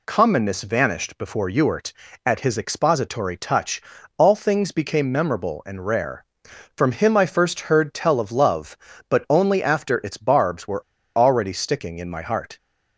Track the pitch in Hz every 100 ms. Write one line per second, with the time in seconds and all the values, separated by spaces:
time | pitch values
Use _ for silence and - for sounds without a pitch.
0 | - - 226 156 104 92 101 113 127 82
1 | - - 101 113 95 110 139 78 - _
2 | - - 127 113 135 107 - - 151 156
3 | 113 - 95 87 - 131 - - - -
4 | - - 170 208 - 202 196 - 147 156
5 | 135 135 165 110 90 76 - 98 92 110
6 | 76 64 _ _ - - - - 131 120
7 | 214 214 185 - 175 - - 160 151 -
8 | 170 131 101 117 139 82 76 - - -
9 | _ 123 - 156 196 190 - 151 - 123
10 | 101 - 107 139 95 85 - 98 _ _
11 | _ - 127 127 98 92 - 139 90 85
12 | 87 82 87 110 - - _ _ _